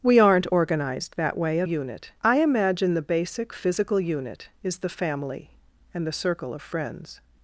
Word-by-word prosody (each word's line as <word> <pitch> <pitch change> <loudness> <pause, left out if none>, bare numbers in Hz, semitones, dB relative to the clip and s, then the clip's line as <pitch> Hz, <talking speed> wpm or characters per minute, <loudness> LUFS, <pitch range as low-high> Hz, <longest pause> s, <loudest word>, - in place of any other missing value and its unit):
We 245 -1 +8
aren't 190 -4 +7
organized 160 -4 0
that 155 -4 -1
way 160 -1 0
at 180 0 0
unit. 150 -9 -5
I 245 +7 +5
imagine 190 - +3
the 165 - 0
basic 175 - -3
physical 200 +3 0
unit 150 -9 -5
is 185 -1 -3
the 185 -1 -4
family 145 -6 -5 0.4
and 170 -2 -4
the 160 - -3
circle 170 -8 -3
of - - -11
friends. - - -8
175 Hz, 170 wpm, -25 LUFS, 155-190 Hz, 0.4 s, We